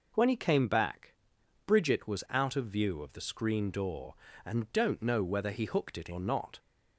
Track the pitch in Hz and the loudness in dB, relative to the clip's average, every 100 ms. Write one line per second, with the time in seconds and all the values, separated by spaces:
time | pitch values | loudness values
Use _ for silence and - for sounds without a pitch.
0 | _ - 247 247 - 143 120 110 90 - | _ 2 4 4 4 4 4 2 2 -4
1 | - _ _ _ _ _ - 214 147 117 | -20 _ _ _ _ _ 2 4 4 0
2 | - 101 - 127 135 139 117 101 104 80 | 0 -6 -2 -2 0 -2 -2 0 0 0
3 | 73 - - - 110 107 101 101 98 76 | -8 -10 -10 -4 0 0 0 -2 -4 -4
4 | 65 - - - - 117 113 214 226 - | -10 -16 -20 -16 -4 -4 -2 0 0 0
5 | 117 117 90 101 101 101 107 - - - | 0 0 0 -2 -2 -4 -2 -2 -4 -10
6 | 82 87 95 131 - - _ _ _ | -8 -6 -2 -2 -4 -18 _ _ _